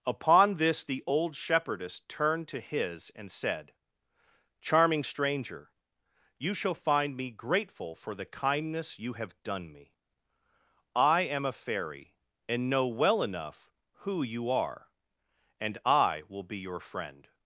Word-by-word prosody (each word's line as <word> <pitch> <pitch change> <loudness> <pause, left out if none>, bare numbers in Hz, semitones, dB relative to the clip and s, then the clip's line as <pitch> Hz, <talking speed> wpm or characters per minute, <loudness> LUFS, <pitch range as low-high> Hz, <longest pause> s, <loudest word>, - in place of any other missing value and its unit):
Upon 200 0 +7
this, 160 -1 +2
the 135 -2 -4
old 155 +3 +1
shepherdess 165 - -1
turned 155 +2 0
to - - -6
his 85 - -4
and 100 -3 -14
said: - - -3 0.9
"Charming 160 -1 +5
stranger, 140 -3 -3 0.7
you 175 +10 -1
shall 190 -2 +1
find 145 -4 +1
me 130 0 -5
grateful 180 - -2
for 105 +5 -9
the 100 0 -8
kindness 155 - -2
you 120 +3 -6
have 110 -5 -8
done 95 -6 -6
me. 70 -1 -23 1.0
I 160 +4 +6
am 140 -5 -1
a 135 - +1
fairy, 115 - -6 0.3
and 120 +2 0
know 130 -1 +3
well 125 - +3
enough - - -6 0.3
who 195 -3 -2
you 120 0 -4
are, 130 - -1 0.7
and - - -3
I 75 - +5
will 100 0 -9
be 100 +3 -8
your 90 -2 -7
friend." 70 -2 -10
135 Hz, 140 wpm, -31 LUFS, 105-160 Hz, 1.0 s, Upon